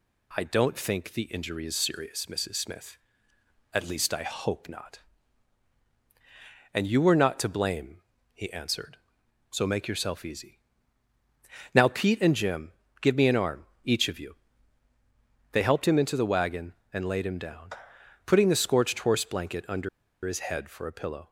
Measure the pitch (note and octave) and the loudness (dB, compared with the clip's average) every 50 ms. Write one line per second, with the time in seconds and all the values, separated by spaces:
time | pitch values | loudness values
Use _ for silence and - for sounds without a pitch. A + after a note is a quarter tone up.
0 | _ _ _ _ _ _ - - F2+ D#2+ - A2 A#2 F2 - - - - G2+ F#2 | _ _ _ _ _ _ -6 -6 -4 0 2 2 2 2 0 -4 -4 -2 -2 -2
1 | - - - A#2 A2 - - F2 D#2 E2 E2 D#2+ D#2+ D#2+ D#2+ - - D#2+ D#2 E2 | -4 -6 -6 -6 -6 -6 -6 -8 -6 -8 -8 -8 -8 -6 -4 -4 -4 -4 -4 -8
2 | D#2+ - - - - - F2+ - - - - - - - F2+ - - - - _ | -12 -10 -10 -10 -10 -8 -8 -8 -8 -6 -6 -8 -8 -8 -10 -14 -14 -20 -20 _
3 | _ _ _ _ _ _ _ _ _ _ _ _ _ _ - G2+ F#2 E2+ F2+ E2 | _ _ _ _ _ _ _ _ _ _ _ _ _ _ -4 -4 -2 -2 -4 -4
4 | - - F2+ D#2 E2+ - - - - - F2 - - - E2 - - - - - | -2 -4 -4 -6 -6 -10 -10 -4 -4 -4 -4 -4 -10 -16 -14 -14 -16 -18 -20 -20
5 | _ _ _ _ _ _ _ _ _ _ _ _ _ _ _ _ _ _ _ _ | _ _ _ _ _ _ _ _ _ _ _ _ _ _ _ _ _ _ _ _
6 | _ _ _ _ _ _ - - - - - - - _ - G#2+ G2+ G2 A2+ C3+ | _ _ _ _ _ _ -20 -20 -20 -20 -20 -20 -20 _ -2 -2 0 2 2 4
7 | D#3 F3+ F3 D#3 C#3 C3 - - - G#2 F2 G2+ G2 G2 F2+ D#2 C2+ C2 D#2 - | 6 6 6 8 6 4 4 0 -4 -2 0 0 0 0 0 -2 -6 -12 -18 -20
8 | _ _ _ _ _ _ _ - G#2+ - - E2+ C#2+ - - - - - - _ | _ _ _ _ _ _ _ -10 -10 -8 -8 -10 -6 -6 -8 -8 -8 -16 -18 _
9 | _ _ _ _ _ _ _ _ _ _ - - G#2 F#2+ G2+ G#2 - - G2+ - | _ _ _ _ _ _ _ _ _ _ -4 -2 0 0 0 -2 -2 -4 -6 -4
10 | - G2 E2+ - - E2 D2 - - - _ _ _ _ _ _ _ _ _ _ | -4 -4 -6 -6 -10 -12 -12 -12 -16 -18 _ _ _ _ _ _ _ _ _ _
11 | _ _ _ _ _ _ _ _ _ _ - - - - - C3 B2+ B2 - - | _ _ _ _ _ _ _ _ _ _ -20 -20 -20 4 6 6 6 6 4 2
12 | - G3 A3 G#3+ G3 E3+ D3 G#2+ G#2 F#2+ F2 D#2+ D#2 E2 _ _ _ _ _ _ | 2 2 4 4 4 4 4 4 0 -2 -2 -4 -8 -12 _ _ _ _ _ _
13 | - C#3 B2+ C#3 C#3 B2+ B2 A#2 G2 E2 C#2+ C#2 - _ _ _ _ B2+ A#2+ A2+ | 2 2 4 6 4 4 4 4 2 0 -4 -6 -14 _ _ _ _ 0 0 2
14 | - - E2 - D2 C2 - _ _ _ _ _ _ _ _ _ _ _ _ _ | 2 -4 -4 -8 -14 -16 -16 _ _ _ _ _ _ _ _ _ _ _ _ _
15 | _ _ _ _ _ _ _ _ _ _ - G#2+ F#2+ A#2 C#3 D3+ - F3 D#3+ D3 | _ _ _ _ _ _ _ _ _ _ 0 0 4 4 2 4 4 4 4 4
16 | C#3+ - - C3 A#2 G2+ G2 F#2 F2 F2 E2+ E2+ E2+ F2 - _ _ _ - G2 | 2 2 0 0 2 2 2 2 2 0 -2 -6 -10 -10 -14 _ _ _ -6 -4
17 | F#2 F#2 F#2+ F#2+ F#2+ F#2+ F#2 F2 E2+ D#2+ D2+ D2+ D#2+ F#2 - - - - - - | -2 -2 -2 -2 -2 -4 -6 -6 -8 -10 -12 -14 -16 -16 -16 -18 -18 -20 -20 -20
18 | - - - _ _ - F3+ G3 G#3 F#3+ D#3+ - - - C#3+ B2+ A#2+ - - - | -20 -20 -20 _ _ 4 4 6 6 4 4 2 2 4 4 4 4 2 -2 0
19 | - A#2+ A2 - - - A2 F#2+ F2 E2 - E2+ - - G2 F#2+ F2+ F#2+ _ _ | 2 2 2 2 0 -4 -4 -6 -4 -4 -8 -8 -6 -4 -6 -4 -4 -6 _ _
20 | _ _ _ _ - F#2 F2+ - - - F2 D2 C#2+ C#2+ - - E2+ E2 - - | _ _ _ _ -6 -6 -4 -6 -6 -4 -6 -6 -6 -10 -12 -10 -10 -10 -8 -8
21 | - E2+ D2+ D2 D2+ _ | -8 -8 -8 -8 -12 _